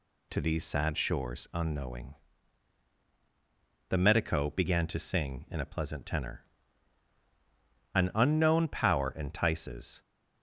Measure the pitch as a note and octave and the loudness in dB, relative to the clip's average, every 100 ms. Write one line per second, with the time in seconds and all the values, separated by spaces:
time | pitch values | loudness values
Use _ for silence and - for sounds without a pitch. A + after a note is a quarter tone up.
0 | _ _ _ - D#2 D#2+ - D#2 D#2 D#2+ | _ _ _ -2 0 0 0 0 0 0
1 | - D#2 B1 A#1+ - E2+ D#2+ D2+ C2 A#1+ | -2 -2 -2 -6 -6 -2 -2 -2 -4 -8
2 | B1+ - _ _ _ _ _ _ _ _ | -10 -14 _ _ _ _ _ _ _ _
3 | _ _ _ _ _ _ _ _ _ F2+ | _ _ _ _ _ _ _ _ _ 4
4 | G2 G#2+ - D2+ D2 E2 F2+ F2 E2 E2 | 6 4 2 0 0 0 2 2 0 -2
5 | - F2+ C#2+ C2 - E2 C#2+ - D2+ D2 | 0 0 -2 -6 -6 -6 -4 -4 -4 -6
6 | - D2+ A#1+ A1 _ _ _ _ _ _ | -4 -4 -4 -10 _ _ _ _ _ _
7 | _ _ _ _ _ _ _ _ _ F#2+ | _ _ _ _ _ _ _ _ _ 0
8 | F2+ G#2+ C3+ D#3 D#3+ D#3+ D#3+ - G#2+ D2+ | 2 2 2 4 4 2 0 0 2 2
9 | C2+ D2+ D2 - E2+ D#2+ - A#1 - - | 0 -4 -6 0 0 0 -4 -6 -8 -8
10 | _ _ _ _ | _ _ _ _